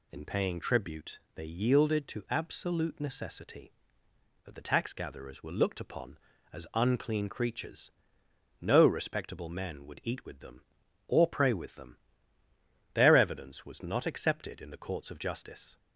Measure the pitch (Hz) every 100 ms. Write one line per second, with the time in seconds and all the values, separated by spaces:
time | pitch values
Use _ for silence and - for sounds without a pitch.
0 | _ 73 76 101 95 87 - 120 95 78
1 | - - _ - 80 85 110 139 151 151
2 | 143 107 - 131 165 - 175 170 160 -
3 | 147 - 95 - - - 67 _ _ _
4 | _ _ _ _ - - - 151 - -
5 | 80 69 67 67 80 92 196 - - -
6 | 64 67 _ _ _ 80 82 113 123 123
7 | - 107 101 - 120 - 107 - - _
8 | _ _ _ _ _ _ 92 143 147 80
9 | - 107 - 82 85 87 92 73 71 71
10 | - 123 78 69 69 62 _ _ _ _
11 | - 131 165 - 135 98 71 - 64 -
12 | _ _ _ _ _ _ _ _ _ -
13 | 135 151 95 73 67 - - - 85 104
14 | 160 - - 151 - - 71 73 - 92
15 | - 82 92 85 - - - - _